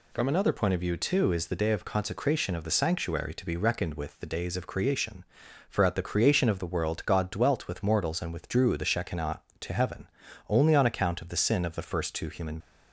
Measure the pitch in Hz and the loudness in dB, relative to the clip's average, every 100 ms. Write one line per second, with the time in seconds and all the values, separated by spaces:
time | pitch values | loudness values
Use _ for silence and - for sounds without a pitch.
0 | _ - 127 160 208 - 104 90 87 85 | _ -2 0 2 0 2 2 2 0 -2
1 | - 190 135 85 - 98 107 104 - 107 | 0 2 2 2 0 0 0 0 0 -2
2 | - 92 - 156 - 85 80 - 151 180 | -2 -2 0 0 -2 -4 -2 0 0 0
3 | - 78 76 78 87 85 110 117 85 73 | 0 -2 -2 -6 -4 0 0 0 -4 -4
4 | 73 - 80 82 87 90 87 95 113 143 | -8 -8 -6 -4 -2 -4 -4 -2 0 -2
5 | - 98 - - - - - - 95 - | -4 -10 -20 -20 -20 -20 -6 2 2 2
6 | - 107 123 143 120 95 87 87 80 82 | -2 4 4 6 2 0 -2 0 0 -2
7 | - 95 92 98 127 127 - 85 98 107 | 2 2 2 0 0 0 -4 -4 2 2
8 | 85 80 85 82 - 123 127 76 80 90 | 0 -4 -6 -6 -2 2 2 2 0 -2
9 | 87 87 78 80 _ _ - 95 123 98 | -2 -2 -2 -4 _ _ -6 0 0 -2
10 | - _ - - - 107 156 151 123 - | -14 _ -20 -20 0 4 6 6 4 2
11 | 90 87 90 87 - 104 87 80 - 85 | 0 0 -4 -2 0 2 0 -4 -2 -2
12 | 78 - 82 - 80 80 - _ _ | -2 -4 -6 -6 -6 -6 -10 _ _